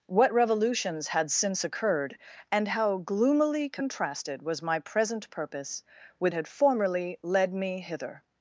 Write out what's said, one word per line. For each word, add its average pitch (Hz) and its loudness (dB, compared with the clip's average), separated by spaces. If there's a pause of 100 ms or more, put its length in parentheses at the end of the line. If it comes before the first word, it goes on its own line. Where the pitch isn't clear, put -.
What 208 4
revolutions 220 2
had 160 0
since 196 0
occurred, 156 -2 (340)
and 208 2
how 202 0
gloomily 285 2
contrasted 156 -4
was 151 -4
my 165 0
present 220 -2
purpose - -8 (360)
with 175 2
had 160 -4
formerly 185 2
led 185 2
me 190 -4
hither! 165 -8 (180)